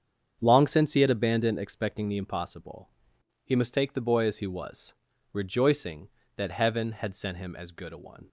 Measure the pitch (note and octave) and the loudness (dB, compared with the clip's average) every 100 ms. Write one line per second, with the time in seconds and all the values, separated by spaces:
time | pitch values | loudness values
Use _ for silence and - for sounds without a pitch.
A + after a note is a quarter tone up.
0 | _ _ _ _ A#2 B2+ D3 D#3+ D3+ C#3 | _ _ _ _ 6 8 6 4 2 4
1 | C3+ A#2 A2+ A2+ A2+ F#2 G2 - G#2+ - | 4 4 2 2 0 -2 -6 -4 -4 -2
2 | G#2 G2+ F#2+ F#2 F2 E2+ - - - _ | -4 -4 -4 -6 -6 -10 -16 -16 -18 _
3 | _ _ _ _ _ B2+ A#2 - C#3 - | _ _ _ _ _ 0 0 -2 -2 -4
4 | A#2 A#2 A2+ - G2 F2+ D#2 - - _ | 2 2 2 0 -6 -6 -10 -12 -18 _
5 | _ _ _ G2+ F#2+ A#2+ C3+ C#3+ F2+ D#2 | _ _ _ -6 -2 2 2 2 -4 -10
6 | F#2 _ _ - G2 E2+ A#2 A2+ A2+ A2 | -16 _ _ -6 -6 0 0 2 -4 -4
7 | G#2 F#2+ G2 F2+ F#2 E2+ F2 E2+ E2+ D#2+ | -8 -6 -8 -8 -10 -10 -14 -12 -14 -14
8 | - - - | -18 -20 -20